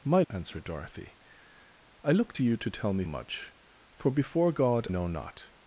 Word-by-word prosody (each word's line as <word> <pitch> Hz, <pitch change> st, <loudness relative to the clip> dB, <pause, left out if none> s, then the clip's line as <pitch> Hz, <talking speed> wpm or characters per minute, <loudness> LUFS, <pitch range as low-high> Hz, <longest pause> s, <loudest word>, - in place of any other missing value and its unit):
'My,' 180 Hz, +6 st, +6 dB
answered 90 Hz, -6 st, -8 dB
Dorothy, -, -, -10 dB, 0.9 s
'I 145 Hz, -, +4 dB
look 225 Hz, +7 st, +4 dB
to 135 Hz, -, -1 dB
you 115 Hz, -2 st, +4 dB
to -, -, -3 dB
tell 105 Hz, -2 st, -2 dB
me 95 Hz, -1 st, 0 dB
much, 70 Hz, -6 st, -7 dB, 0.4 s
for 140 Hz, -, +1 dB
before 160 Hz, +5 st, +3 dB
God 120 Hz, -6 st, +3 dB
know 90 Hz, -1 st, -1 dB
not.' 80 Hz, -5 st, -8 dB
120 Hz, 170 wpm, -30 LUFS, 90-150 Hz, 0.9 s, My